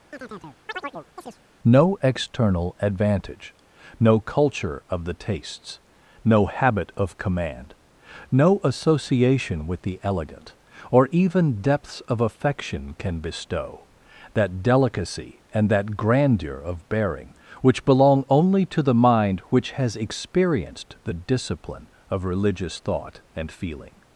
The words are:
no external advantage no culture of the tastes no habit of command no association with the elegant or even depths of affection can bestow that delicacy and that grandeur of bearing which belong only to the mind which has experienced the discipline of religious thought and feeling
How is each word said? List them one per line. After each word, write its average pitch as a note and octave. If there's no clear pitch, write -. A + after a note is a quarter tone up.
no C#3+
external G2
advantage G2+
no A2
culture G#2
of F2
the F2
tastes -
no G#2+
habit G#2+
of G2
command D#2+
no E3+
association B2+
with F2+
the F#2
elegant F#2
or B2+
even E3+
depths -
of A#2
affection F#2+
can E2+
bestow -
that F#2
delicacy A#2+
and G#2+
that G#2
grandeur G#2+
of E2
bearing E2+
which B2+
belong C3+
only F#3
to -
the B2+
mind A2+
which B2+
has B2
experienced -
the -
discipline E2+
of F#2+
religious F#2
thought -
and D#2+
feeling D2